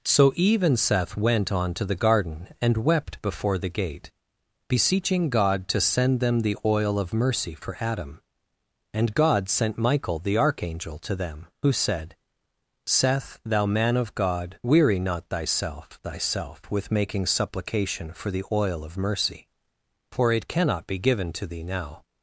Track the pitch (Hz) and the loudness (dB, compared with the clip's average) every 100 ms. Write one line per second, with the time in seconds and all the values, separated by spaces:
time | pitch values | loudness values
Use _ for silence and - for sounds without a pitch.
0 | - - 139 151 190 220 180 120 - 95 | 2 6 6 6 2 4 4 2 2 0
1 | 90 - 110 117 98 95 90 87 95 92 | 0 0 2 2 0 0 0 -2 -2 2
2 | 110 113 82 78 90 - 120 113 120 165 | 4 4 2 -8 -12 -2 0 2 2 0
3 | - - 104 - 104 95 90 87 90 71 | -2 -6 -6 -2 -2 0 -2 -4 -4 -6
4 | - _ _ _ _ _ _ 123 - 190 | -16 _ _ _ _ _ _ 0 2 0
5 | - 180 165 120 98 98 95 104 - - | 0 0 2 2 2 0 -2 -2 0 2
6 | 127 127 123 120 107 101 107 107 104 101 | 2 2 2 2 0 0 0 2 2 0
7 | 90 110 127 120 87 80 - 92 113 113 | 0 0 0 0 -6 -8 -10 -4 -4 -4
8 | 73 76 _ _ _ _ _ _ _ 110 | -6 -12 _ _ _ _ _ _ _ 0
9 | 113 107 156 110 98 - 110 110 113 147 | 0 2 4 2 0 -2 -2 0 0 0
10 | - 80 95 104 147 - 85 82 85 78 | 0 -4 0 2 2 0 -6 -6 -8 -10
11 | - 92 87 78 - _ 143 131 - 87 | -6 -4 -4 -8 -16 _ 0 2 0 -2
12 | 80 - _ _ _ _ _ _ - - | -6 -16 _ _ _ _ _ _ -2 0
13 | 131 139 - - 113 107 104 104 117 120 | 2 0 -4 -14 -2 2 2 4 4 2
14 | 117 - 95 87 87 - 120 156 143 95 | 0 0 0 0 -4 -6 2 6 6 4
15 | 92 85 - 85 80 - 85 73 - - | 0 -2 -4 -4 -2 -2 -4 -6 -14 -12
16 | 87 85 - 101 80 73 - 101 - 107 | -10 -6 -4 -4 -6 -12 -4 -4 0 0
17 | 101 101 90 - 104 92 - 110 98 - | 2 0 0 0 -2 -4 -4 -2 -2 -4
18 | 82 - 104 92 - 104 101 82 78 85 | -8 -6 -4 -4 -2 0 0 -2 -6 -2
19 | 98 104 - - _ _ _ _ _ _ | -2 0 -4 -6 _ _ _ _ _ _
20 | _ - 120 113 - 170 165 87 - 95 | _ 0 2 2 0 0 2 0 -4 -2
21 | 117 113 87 - 87 85 87 95 78 71 | 0 0 -2 -6 -8 -6 -4 -4 -6 -12
22 | _ _ | _ _